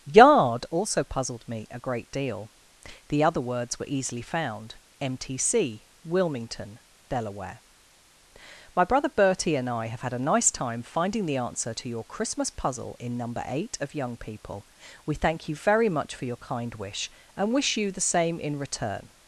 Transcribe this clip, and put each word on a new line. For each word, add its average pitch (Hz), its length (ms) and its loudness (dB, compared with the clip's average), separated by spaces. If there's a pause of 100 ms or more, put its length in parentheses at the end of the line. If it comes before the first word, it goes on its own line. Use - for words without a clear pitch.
"Yard" 175 640 10
also 170 320 0
puzzled 127 440 -4
me 110 220 -8
a 123 100 -12
great 120 320 -6
deal. 110 380 -4 (600)
The 147 140 4
other 165 180 4
words 120 380 -4
were - 80 -6
easily 127 360 -4
found. 110 520 -6 (240)
M 131 160 -4
T 131 220 -8
C 131 460 0 (200)
WILMINGTON, 127 760 -2 (300)
DELAWARE. 104 500 -6 (1160)
My 180 80 4
brother 277 260 2
Bertie 185 480 4
and 127 120 -2
I 113 180 -2
have 113 120 -8
had 127 140 -4
a 120 60 -4
nice 175 300 2
time 120 320 -4
finding 196 440 -2
the 143 120 0
answer 117 360 -4
to 117 180 -8
your 117 160 -6
Christmas - 460 -4
Puzzle 113 480 -6
in 120 180 -6
number 120 300 -6
eight 139 340 -4
of 143 140 -8
Young 123 220 -6
People. 101 500 -12 (400)
We 151 80 -2
thank 165 340 0
you 151 60 -4
very 220 340 4
much 151 260 -2
for 135 120 -8
your 120 100 -4
kind 120 380 -6
wish, 104 360 -8 (240)
and 208 180 0
wish 269 240 2
you 202 140 0
the 190 100 -10
same 170 380 2
in 147 180 -4
return. 110 520 -6 (200)